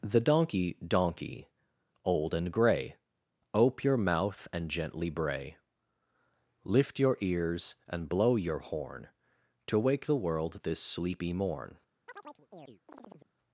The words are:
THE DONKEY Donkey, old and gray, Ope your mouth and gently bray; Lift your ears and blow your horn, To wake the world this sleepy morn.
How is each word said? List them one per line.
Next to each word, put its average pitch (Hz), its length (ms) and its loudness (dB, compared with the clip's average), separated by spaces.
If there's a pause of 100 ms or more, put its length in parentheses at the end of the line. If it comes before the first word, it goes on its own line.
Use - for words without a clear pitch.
THE 110 160 2
DONKEY 117 640 2
Donkey, 82 640 0 (540)
old 80 300 2
and 87 180 -2
gray, 98 440 2 (580)
Ope 120 300 4
your 139 140 2
mouth 95 540 0
and 85 160 -4
gently 82 440 -4
bray; 71 460 -4 (1040)
Lift 123 340 2
your 131 240 4
ears 85 540 -2 (120)
and 85 220 -6
blow 110 260 4
your 82 240 -2
horn, 65 500 -10 (580)
To 113 100 2
wake 131 300 0
the 151 80 2
world 82 480 -2
this 82 180 -2
sleepy 87 520 -4
morn. 80 440 -4 (1800)